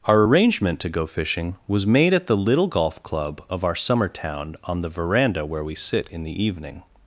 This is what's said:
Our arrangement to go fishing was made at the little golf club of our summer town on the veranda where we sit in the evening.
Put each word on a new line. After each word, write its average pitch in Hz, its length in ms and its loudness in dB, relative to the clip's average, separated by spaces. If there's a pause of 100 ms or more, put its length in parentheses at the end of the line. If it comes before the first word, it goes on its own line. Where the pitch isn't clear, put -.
Our 107 180 6
arrangement 117 580 4
to - 80 -6
go 82 180 -2
fishing 85 520 -6 (100)
was 101 180 0
made 147 280 4
at 180 120 0
the 107 120 2
little 131 300 2
golf 82 360 -2
club 76 480 -6
of 92 140 -4
our 85 100 0
summer 117 340 0
town 76 540 -8
on 87 200 -4
the 82 80 -4
veranda 85 540 0
where 76 200 -6
we 78 100 -6
sit - 360 -4
in 82 120 -10
the 80 220 -4
evening. 78 400 -6 (240)